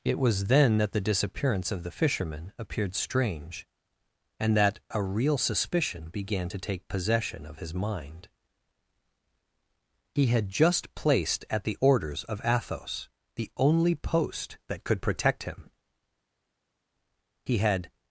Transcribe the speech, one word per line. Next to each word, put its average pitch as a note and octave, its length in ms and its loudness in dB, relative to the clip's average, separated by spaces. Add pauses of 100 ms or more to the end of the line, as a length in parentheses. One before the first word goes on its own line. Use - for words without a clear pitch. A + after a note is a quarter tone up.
It B2+ 140 0
was G#2 280 2
then A#2+ 340 6
that G#2+ 140 2
the G#2+ 80 2
disappearance G#2 680 0
of F2+ 120 -4
the E2+ 80 -4
fisherman E2 640 -2
appeared G#2 380 -4
strange, E2+ 720 -4 (720)
and A2 180 4
that G2+ 220 4 (100)
a G#2+ 140 -2
real A#2 340 0
suspicion G#2 720 -2
began G2 400 -2
to F#2 120 -6
take - 300 -6
possession F#2+ 560 0
of D2+ 140 -14
his E2 160 -8
mind. E2+ 540 -4 (1900)
He C#3 120 4
had A2+ 220 2
just D#3+ 460 0
placed A#2+ 540 0
at G#2+ 160 -2
the G#2+ 160 -2
orders F2+ 440 2
of G#2 200 -6
Athos - 640 -2 (260)
the A2+ 220 -6
only E3 380 4
post - 640 -4 (120)
that F#2 140 -6
could G#2 180 0
protect - 420 0
him. - 280 -10 (1700)
He A#2+ 140 0
had G2 320 2 (200)